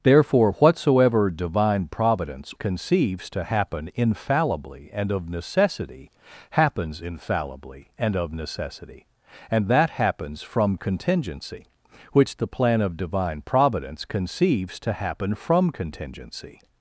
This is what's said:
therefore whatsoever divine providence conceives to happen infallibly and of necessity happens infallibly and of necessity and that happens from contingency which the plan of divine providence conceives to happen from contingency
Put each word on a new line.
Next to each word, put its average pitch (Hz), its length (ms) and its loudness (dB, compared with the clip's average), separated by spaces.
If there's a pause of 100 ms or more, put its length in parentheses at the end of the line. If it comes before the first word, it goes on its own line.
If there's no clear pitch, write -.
therefore 131 500 6
whatsoever 127 760 4
divine 92 580 0
providence 87 640 -2
conceives 101 760 -2
to 90 140 -4
happen 85 500 -2
infallibly 104 960 -2
and 101 180 -4
of 92 180 -2
necessity 85 840 -2 (380)
happens 82 500 0
infallibly 73 1000 -6
and 110 160 0
of 87 180 -2
necessity - 760 -10 (440)
and 107 160 2
that 139 240 2
happens 90 520 -4
from 101 340 0
contingency 92 920 -4 (460)
which 139 240 4
the 113 100 -2
plan 117 340 2
of 92 160 -2
divine 85 460 -4
providence 104 600 0
conceives 101 800 -2
to 113 120 -2
happen 95 420 -4
from 175 360 2
contingency - 920 -10 (200)